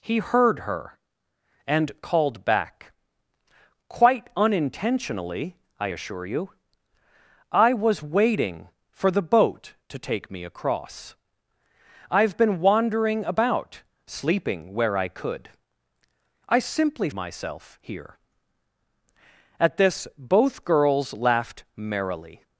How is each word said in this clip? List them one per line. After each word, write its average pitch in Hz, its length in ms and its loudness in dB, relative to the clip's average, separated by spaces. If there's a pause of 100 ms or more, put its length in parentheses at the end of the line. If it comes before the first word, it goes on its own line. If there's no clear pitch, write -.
He 226 160 -2
heard 240 440 2
her, 90 360 -8 (680)
and 156 340 -2
called 143 420 -2
back: - 480 -2 (960)
"Quite 240 480 4
unintentionally, 175 1200 -2 (220)
I 104 100 -2
assure 90 380 -8
you. 139 260 -6 (1000)
I 220 220 4
was 214 280 0
waiting 147 680 0 (220)
for - 200 0
the 175 180 -2
boat 196 440 2 (160)
to 135 100 -12
take 110 320 -6
me 90 140 -8
across. - 680 -8 (960)
I've 202 280 2
been 208 240 2
wandering 220 640 2
about, 180 580 -2 (240)
sleeping 104 640 -4
where 107 220 0
I 95 140 -2
could. 87 400 -10 (1000)
I 247 120 2
simply 294 520 -2
myself 87 720 -10
here!" - 360 -12 (1400)
At 156 200 2
this 190 280 2 (100)
both 196 480 2
girls 147 480 2
laughed 117 520 0 (120)
merrily. 95 680 -6 (160)